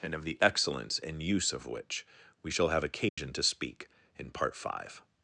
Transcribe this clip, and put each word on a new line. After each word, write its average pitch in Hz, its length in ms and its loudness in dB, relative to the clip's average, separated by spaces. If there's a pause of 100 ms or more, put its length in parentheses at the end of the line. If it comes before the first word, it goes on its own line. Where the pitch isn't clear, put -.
and 80 120 -4
of 80 100 -4
the 80 160 -4
excellence 67 600 2
and 80 220 -6
use 90 300 2
of 62 160 -8
which - 380 -6 (360)
we 104 100 -4
shall 85 180 6
have 78 140 4
occasion 73 500 -2
to - 100 0
speak - 460 -2 (280)
in 67 140 -10
Part - 240 -2
five. - 460 -8 (220)